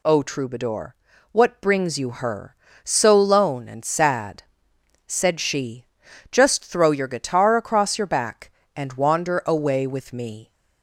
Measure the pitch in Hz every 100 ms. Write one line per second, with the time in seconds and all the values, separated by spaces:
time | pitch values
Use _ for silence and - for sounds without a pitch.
0 | 156 156 135 - 131 123 123 104 - _
1 | _ _ _ 208 240 _ 196 196 180 143
2 | 127 120 123 101 92 _ _ - - -
3 | 220 208 202 196 190 127 110 110 - -
4 | 151 123 101 - _ _ _ _ _ _
5 | _ - 185 165 - 143 123 120 _ _
6 | - - _ - 277 - - 175 160 143
7 | 131 120 - 180 208 226 - 214 202 -
8 | 196 147 117 - - _ _ - 135 131
9 | 139 160 175 180 - 160 147 135 135 135
10 | - 123 120 107 - _ _ _